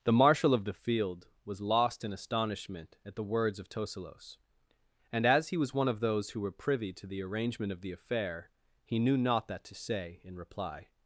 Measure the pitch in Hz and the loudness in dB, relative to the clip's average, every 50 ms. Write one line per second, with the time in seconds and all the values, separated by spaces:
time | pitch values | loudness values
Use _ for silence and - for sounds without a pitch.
0 | _ 120 117 117 131 147 156 - - 151 127 113 98 104 98 _ _ 120 117 113 | _ 6 6 8 8 8 8 6 6 4 4 4 2 -4 -8 _ _ 0 0 2
1 | 104 92 90 87 - - _ _ _ 101 101 95 101 101 110 117 120 120 - - | 0 -2 -4 -8 -14 -20 _ _ _ -8 -6 -4 0 2 4 4 4 4 0 -4
2 | 120 107 98 92 - _ 120 113 113 107 101 - - - 95 82 82 _ - _ | -8 -8 -8 -8 -6 _ -2 0 0 -2 -2 -6 -8 -10 -10 -10 -10 _ -20 _
3 | _ 101 98 - 107 98 110 113 113 107 98 101 90 _ - 113 107 - - 101 | _ -12 -8 -8 -4 -2 0 2 2 0 -2 -4 -12 _ -6 -6 -6 -6 -6 -10
4 | 90 76 - - - - - _ _ _ _ _ _ _ _ _ _ _ _ _ | -10 -12 -14 -16 -18 -20 -20 _ _ _ _ _ _ _ _ _ _ _ _ _
5 | _ _ - 113 113 120 131 151 156 - 185 170 147 120 - 135 131 131 117 107 | _ _ -2 2 4 4 4 4 2 0 0 0 0 0 2 2 2 2 2 0
6 | 117 113 107 107 101 - - 117 101 98 - - - 143 139 123 110 95 90 - | 0 0 2 0 -2 -4 -6 -4 -4 -4 -6 -4 -2 -2 0 0 -2 -8 -8 -10
7 | - 95 98 95 95 92 101 110 117 120 113 - 110 98 95 87 90 95 87 - | -10 -8 -6 -6 -4 -4 -2 -2 -2 -2 -2 -2 -4 -4 -4 -4 -6 -8 -8 -10
8 | _ _ 123 113 104 90 82 85 - - _ _ _ _ _ _ _ _ 120 113 | _ _ -2 -2 -2 -2 -4 -8 -12 -16 _ _ _ _ _ _ _ _ 0 2
9 | 117 127 139 131 123 123 120 113 - - 98 87 _ - 95 - - - 113 98 | 4 4 4 4 4 2 2 0 0 -4 -10 -10 _ -16 -16 -14 -6 -4 -4 -4
10 | 90 85 87 - - 92 90 87 85 _ - 104 95 85 76 71 - _ _ _ | -4 -8 -12 -14 -14 -12 -12 -12 -12 _ -8 -6 -6 -6 -8 -10 -16 _ _ _
11 | _ | _